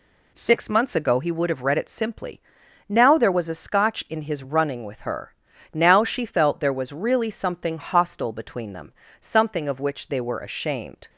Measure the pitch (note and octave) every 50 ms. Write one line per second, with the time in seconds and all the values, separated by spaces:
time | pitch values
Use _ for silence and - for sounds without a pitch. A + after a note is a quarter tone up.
0 | _ _ _ _ _ _ _ - - - A#3 - - - G#3+ A3 B3+ C4 - D#3+
1 | D3 C3+ A#2+ B2+ D3 E3+ E3 D#3+ E3+ E3+ D#3 B2+ B2 C3+ D3 D#3 - - - -
2 | A3 A#3 A3 - - D3 - - _ _ _ _ _ _ _ _ _ _ G#3 A3
3 | A#3+ C4+ D#4 D#4 B3 G3+ F3+ F3+ D#3+ E3 D#3+ - - - - G3+ G#3 A3+ - -
4 | - _ D#3 D#3 D3 C#3+ D3+ C3+ C3 C3 D3 D#3+ D#3+ D3+ C3 A#2+ A2+ G#2 G#2+ -
5 | - B2 F2+ B1 - - _ _ _ _ _ - - _ - D#3 E3 F3 F#3 G3+
6 | A3+ - - - B3 - - F3+ D#3 D3 - - D3+ C#3+ C3+ C3 C3 B2+ C#3+ D3+
7 | F#3+ A#3+ B3+ B3 A3+ A3+ - - - F3+ F3 E3+ - E3 D#3+ D#3 - - - F3
8 | F3 - - - C3+ A#2 A2 - - - - B2 A#2 G#2 F#2+ D2+ D2 - _ _
9 | _ - - _ - - - A3 A3 A3 - E3+ D3+ C#3+ C3 C3+ C#3 C#3+ C#3 -
10 | - - C#3+ C3 A#2+ A#2+ A#2+ - - - - - - D#3 C#3+ B2 G2 C#2+ - _
11 | - - _